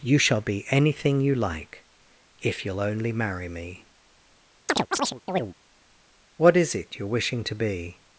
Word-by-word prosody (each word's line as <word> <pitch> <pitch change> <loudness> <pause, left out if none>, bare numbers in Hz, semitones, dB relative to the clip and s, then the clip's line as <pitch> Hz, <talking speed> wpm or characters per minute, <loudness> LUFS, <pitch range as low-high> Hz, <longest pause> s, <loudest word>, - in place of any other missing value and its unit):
"You 140 +3 +5
shall 120 -6 +5
be 100 -1 -4
anything 140 0 +3
you 140 0 +3
like, 85 - -5 0.6
if - - -2
you'll 100 -1 -5
only 105 +3 -2
marry 100 -6 -4
me. 85 +1 -12 2.5
What 175 +2 +8
is 170 -3 +4
it - - -7
you're 100 - -7
wishing 120 +1 -1
to 110 - -4
be?" 95 -5 -5
110 Hz, 130 wpm, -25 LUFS, 95-135 Hz, 2.5 s, What